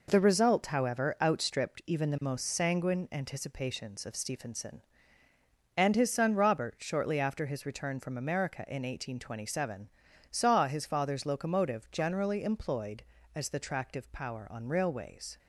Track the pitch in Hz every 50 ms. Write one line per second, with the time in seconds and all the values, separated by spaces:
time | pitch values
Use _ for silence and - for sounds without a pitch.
0 | _ - 196 202 185 208 190 180 226 240 214 - - - 151 139 127 123 120 127
1 | 131 147 - _ - 160 160 - - - - 139 123 - _ - _ - 175 151
2 | 156 147 147 143 139 135 131 120 - - - - 175 170 175 180 170 180 185 180
3 | 180 - - 147 135 - - 139 - 147 - - 139 131 123 - - 107 98 -
4 | - - - - - - 131 - - 120 110 - - 107 113 110 _ _ _ _
5 | _ _ _ _ _ _ _ _ _ _ _ _ _ _ _ 175 185 202 202 220
6 | 247 233 - - 226 226 214 196 202 214 202 139 120 117 - _ - - - 151
7 | - - 156 143 139 139 - - 156 131 143 139 - 139 127 - - 139 135 131
8 | - 131 131 123 127 151 170 190 190 165 - - - - - 135 127 127 127 -
9 | - - 127 123 - - 120 107 107 - - 156 147 113 101 95 104 - _ _
10 | _ _ - - - - - - - 240 233 202 147 131 143 156 - - 156 147
11 | 143 135 139 131 - 147 143 135 - 160 175 196 185 143 117 110 - - - -
12 | 156 165 180 190 202 202 202 208 - 208 220 - - - 143 117 107 104 107 107
13 | - - - - - - - 151 139 - - 143 - - 147 131 127 - - 139
14 | 123 - - - 147 123 117 110 104 - - 113 113 123 156 180 185 180 139 120
15 | 82 - - - - - - - _